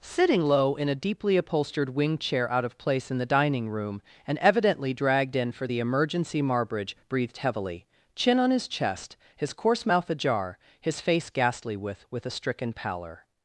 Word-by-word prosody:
Sitting 350 - +3
low 140 -2 +4
in 145 0 -2
a 140 - +1
deeply 200 +5 0
upholstered 150 -5 0
wing 145 +4 0
chair 125 -5 0
out 125 0 +1
of 120 - -8
place 135 -3 -1
in 130 - -1
the 125 +2 -1
dining 140 -5 +3
room 105 -2 -5 0.2
and 145 +2 -3
evidently 195 - +4
dragged 135 0 +2
in 120 -2 0
for 130 +2 -6
the 120 -2 -2
emergency 150 +6 0
Marbridge 115 -5 -1
breathed 125 -2 -2
heavily, 100 -9 -4 0.3
chin 245 0 +4
on 255 0 +4
his 255 -2 +1
chest, - - -4 0.2
his - - -4
coarse 235 +1 +1
mouth 175 -4 +3
ajar, 130 - -1 0.2
his 155 -2 -2
face 170 -3 +1
ghastly 120 -4 0
with 100 -1 -8
with 120 0 -7
a 125 - -5
stricken 120 -2 -4
pallor. 85 -4 -8
135 Hz, 185 wpm, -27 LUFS, 120-155 Hz, 0.3 s, low